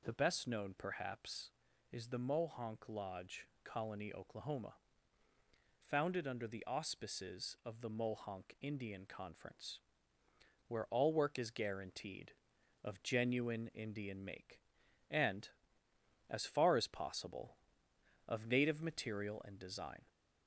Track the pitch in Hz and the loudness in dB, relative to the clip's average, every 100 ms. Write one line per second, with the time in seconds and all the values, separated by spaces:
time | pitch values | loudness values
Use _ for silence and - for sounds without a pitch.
0 | - - 156 - - 110 101 95 98 - | -4 4 4 4 0 -2 -2 -4 -6 -4
1 | 98 98 - - - _ _ _ _ 123 | -4 -6 -8 -10 -10 _ _ _ _ -10
2 | 117 127 123 151 165 120 117 110 - 107 | -4 -2 2 2 2 -2 -4 -4 -4 -4
3 | 98 90 92 - - _ - 117 110 104 | -2 -4 -6 -10 -12 _ -6 -2 -2 -2
4 | 104 95 92 113 127 143 98 - _ _ | -4 -6 -8 -8 -2 -2 -4 -10 _ _
5 | _ _ _ _ _ _ _ _ - 147 | _ _ _ _ _ _ _ _ 0 2
6 | 170 180 143 123 113 110 - 135 160 - | 2 0 -2 -2 -4 -4 -4 -2 -2 -6
7 | 107 - 92 92 - - 120 113 117 107 | -6 -6 -6 -6 -8 -8 -10 -6 -4 0
8 | 113 107 - 95 - - 139 147 117 98 | 0 0 -4 -6 -10 -8 -4 -2 -4 -6
9 | 95 - 95 80 - - - - _ _ | -10 -8 -8 -8 -14 -10 -10 -10 _ _
10 | _ _ _ _ - _ _ 113 - 120 | _ _ _ _ -20 _ _ -2 2 4
11 | 151 156 143 - 113 - 104 95 95 - | 6 6 4 2 -2 0 0 0 -4 -8
12 | 101 95 87 - _ _ _ _ 104 98 | -8 -8 -12 -20 _ _ _ _ -6 -4
13 | - 123 123 123 120 113 113 - 110 107 | 2 4 6 4 2 0 -4 -6 -4 -4
14 | 98 95 98 - - - _ _ _ _ | -4 -4 -6 -8 -12 -20 _ _ _ _
15 | _ 151 127 95 - _ _ _ _ _ | _ 4 4 2 -8 _ _ _ _ _
16 | _ _ - 117 - - 170 135 - - | _ _ -6 -4 0 8 8 8 4 -2
17 | 67 - - 60 - - _ _ _ _ | -4 -4 -6 -8 -8 -14 _ _ _ _
18 | _ _ - 113 113 127 147 151 160 - | _ _ -2 -2 4 6 6 4 -2 -2
19 | 120 101 104 107 - 98 92 98 78 - | -2 0 0 -2 -8 -10 -6 -4 -6 -8
20 | - _ _ _ | -16 _ _ _